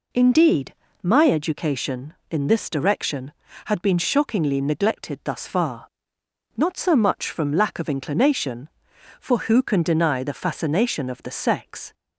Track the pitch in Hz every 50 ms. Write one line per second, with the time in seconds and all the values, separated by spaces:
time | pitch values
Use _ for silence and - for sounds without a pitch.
0 | _ _ _ 247 247 254 240 311 339 320 196 143 - - _ _ _ _ _ _
1 | - 170 214 277 330 302 170 156 151 - 147 - - 156 143 135 - - 131 123
2 | 131 151 - _ _ _ - 147 139 139 226 226 - - - 147 135 196 208 -
3 | - - - 135 127 143 _ _ _ _ - - - - 214 180 - 202 180 175
4 | - - - 285 294 - - 190 156 143 139 139 139 143 151 _ 196 214 - _
5 | - - 143 - _ - 123 - - - - 185 165 139 120 113 - _ _ _
6 | _ _ _ _ _ _ _ _ _ _ _ - 277 - - - - 370 330 240
7 | 214 185 - _ - - - - 151 143 143 175 208 - _ - 135 - 139 135
8 | - - 143 170 254 302 277 - - 139 117 120 131 - _ _ _ _ _ _
9 | - - - _ _ - 262 - - - 220 254 - - 214 175 160 180 165 160
10 | 170 156 135 127 131 139 135 - - 175 - - - 147 147 185 240 240 - -
11 | 131 127 127 - - 127 - - - 247 190 123 - _ - - - - _ _
12 | _ _ _